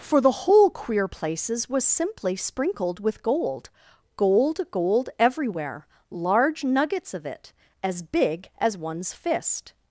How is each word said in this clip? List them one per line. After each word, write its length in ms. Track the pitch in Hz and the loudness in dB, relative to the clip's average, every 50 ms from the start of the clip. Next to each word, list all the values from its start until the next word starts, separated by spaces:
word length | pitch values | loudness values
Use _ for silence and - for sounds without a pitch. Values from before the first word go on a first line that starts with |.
For 180 | - - 311 285 | -2 2 2 4
the 120 | 233 269 | 4 4
whole 380 | 240 - - - 403 427 415 359 | 2 2 2 6 8 8 8 6
queer 380 | - - - - 220 208 196 | 2 -4 -8 -4 -2 -2 -2
places 600 | 190 - - - 156 165 165 - - 226 240 - - | -2 -4 -6 -6 -4 -4 -6 -4 -6 -6 -6 -4 -4
was 160 | 247 269 254 | -2 -2 0
simply 500 | - - - 320 403 440 - - 185 185 | 0 0 0 -2 -4 -4 -4 -4 -4 -4
sprinkled 640 | 190 - - _ - 269 349 403 - 185 175 175 180 | -4 -6 -8 _ -2 -2 -2 -2 -2 -4 -4 -4 -2
with 240 | 202 214 - - - | -4 -4 -4 -2 -2
gold. 460 | 226 269 330 294 139 135 - - - _ _ _ _ _ _ _ _ _ | -2 0 0 0 -2 -4 -6 -12 -18 _ _ _ _ _ _ _ _ _
Gold 420 | - 208 190 190 214 262 302 320 - 349 _ | 0 2 4 4 4 4 2 0 -4 -6 _
gold 400 | - 190 170 180 202 240 262 - - | -2 -2 0 2 2 0 0 -2 0
everywhere; 720 | - 226 254 262 320 294 233 175 160 147 139 113 151 - _ _ _ _ _ | 2 2 2 2 0 -4 -4 -4 -4 -6 -8 -8 -12 -14 _ _ _ _ _
large 540 | - 175 170 180 196 226 262 320 311 - - | -10 -4 0 2 4 4 4 2 0 -2 -2
nuggets 480 | 262 262 269 294 294 392 370 _ - - | 0 0 0 0 0 -2 -6 _ -8 -12
of 120 | 170 151 | -10 -10
it, 280 | 143 - - - - _ _ _ _ _ _ | -10 -12 -12 -18 -20 _ _ _ _ _ _
as 200 | - 190 180 175 | -6 -6 -6 -6
big 480 | 170 _ - 339 - 151 156 175 190 - _ - | -8 _ 0 2 2 2 0 -4 -10 -20 _ -2
as 180 | - 226 202 | -2 -2 -2
one's 360 | 180 156 160 160 170 180 - - | -2 -6 -6 -6 -6 -8 -8 -12
fist! 600 | - _ 339 254 139 - - - 147 _ - _ _ _ _ | -8 _ -4 -4 -2 -2 -4 -6 -6 _ -14 _ _ _ _